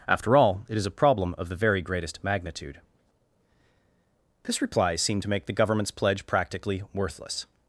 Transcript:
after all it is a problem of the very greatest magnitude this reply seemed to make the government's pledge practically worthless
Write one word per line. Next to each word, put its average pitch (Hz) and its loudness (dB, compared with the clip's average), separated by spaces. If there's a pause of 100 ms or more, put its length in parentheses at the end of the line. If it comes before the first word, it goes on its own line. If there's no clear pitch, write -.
after 107 2
all 104 6
it 107 -2
is 98 0
a 98 -2
problem 101 2
of 87 -6
the 92 -4
very 98 2
greatest 85 -6
magnitude 87 -6 (1600)
this - -4
reply 92 2
seemed 101 -2
to 101 -4
make 101 -2
the 104 -4
government's 107 2
pledge 98 0
practically 95 -2 (120)
worthless - -6 (220)